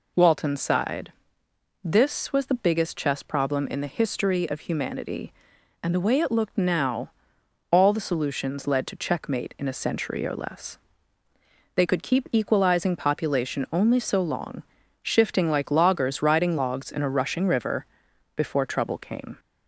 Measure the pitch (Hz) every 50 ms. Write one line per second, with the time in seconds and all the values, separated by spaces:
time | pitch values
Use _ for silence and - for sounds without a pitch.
0 | _ _ _ 175 175 170 156 - - 147 143 147 - - 143 127 - - - 87
1 | - - _ _ _ _ _ _ _ _ _ _ _ _ _ _ - 165 156 208
2 | 269 285 - - - - - 277 277 _ 269 240 - 170 165 165 160 - - -
3 | - 147 143 - - - - 147 135 143 147 143 143 - - 143 143 143 - -
4 | 226 - - - - 196 185 180 175 - - 151 - - 165 151 135 - - -
5 | - - - - - - _ _ _ _ _ _ _ _ _ _ - 180 175 185
6 | 175 214 254 294 330 277 233 226 220 _ _ - 180 185 175 165 143 131 120 107
7 | 135 - _ _ _ _ _ _ _ _ _ _ _ _ - 180 190 202 208 220
8 | - - 180 160 151 143 143 - - 135 139 143 - 143 139 131 - - - -
9 | - - 175 165 - - 139 123 - - - - 143 135 127 - - - - -
10 | - - - - - - - - - - - - - - - _ _ _ _ _
11 | _ _ _ _ _ _ _ _ _ _ _ _ _ _ _ - 180 - - 170
12 | - - 254 269 254 - - 220 208 - 220 196 196 180 180 175 - 190 180 -
13 | - 147 147 - 165 151 143 127 123 - - 139 131 _ - 175 208 226 240 254
14 | - - - 190 180 160 135 - - - - 165 - _ _ _ _ _ _ _
15 | _ - - 214 226 - - 196 170 160 151 143 135 - 143 156 170 185 185 165
16 | 135 131 135 - 147 151 156 160 180 175 170 147 131 127 127 135 131 - - -
17 | 147 135 135 135 135 - - 165 190 196 147 123 - - - - - _ _ _
18 | _ _ _ _ _ _ _ - 147 - - 143 135 - - 135 117 - 95 -
19 | - - - - - - - - _ _ _ _ _